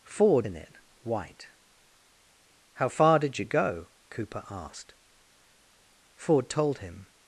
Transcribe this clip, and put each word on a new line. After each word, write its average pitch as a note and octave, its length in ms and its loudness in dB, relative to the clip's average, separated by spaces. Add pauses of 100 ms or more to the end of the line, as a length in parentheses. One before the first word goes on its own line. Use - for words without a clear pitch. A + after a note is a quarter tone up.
Ford D3+ 440 4
in F#2 100 -8
it, - 200 -16 (260)
white. A2 460 -8 (1300)
"How C3 140 -2
far D#3 320 4
did C#3+ 200 -2
you C3 80 -4
go?" G#2+ 420 -2 (220)
Cooper G#2 400 -10
asked. - 440 -14 (1200)
Ford C#3 360 2
told D3 300 -2
him. F#2 260 -16 (220)